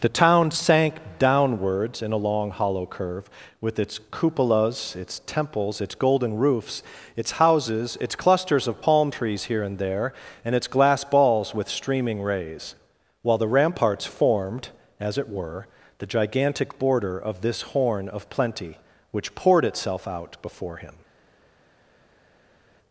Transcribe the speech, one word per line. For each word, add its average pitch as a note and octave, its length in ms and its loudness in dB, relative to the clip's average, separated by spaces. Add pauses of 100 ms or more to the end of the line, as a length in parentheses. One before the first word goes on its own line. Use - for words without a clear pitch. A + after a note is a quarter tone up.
The - 80 2
town E3+ 400 6
sank D#3 460 4 (240)
downwards B2 800 2
in A2 100 -4
a G#2+ 120 -2
long G#2 260 -2
hollow G2 380 -2
curve, F2+ 420 -8 (320)
with A2+ 160 -4
its G#2 220 -4
cupolas, A#2+ 960 0
its F2+ 320 -10
temples, G#2+ 520 -4
its G2 140 -6
golden B2 440 0
roofs, B2 440 -2 (340)
its - 180 -6
houses, A#2+ 680 2
its B2 140 -6
clusters F3+ 520 2
of A2+ 140 -6
palm D3+ 320 2
trees A2 360 -4
here A2 180 -2
and G2 160 -6
there, G2 340 -2 (320)
and A#2 100 0
its A#2+ 120 0
glass C#3 360 4
balls A#2+ 520 2
with G#2 120 -2
streaming B2 540 -2
rays, F2+ 540 -4 (480)
while A2+ 160 4
the A2 100 0
ramparts C3 560 2
formed, G#2+ 640 0 (300)
as G#2 180 -4
it C#3 120 -6
were, F2+ 380 -8 (300)
the G2+ 160 -10
gigantic C3 640 0
border A#2 420 0
of G2 220 -6
this A2+ 220 -2 (100)
horn A2+ 340 0
of G2+ 220 -10
plenty G#2+ 480 -4 (340)
which - 220 -6
poured F3+ 320 6
itself F#2+ 420 -4
out F2 360 -10
before E2+ 340 -10
him. D2+ 200 -18 (1900)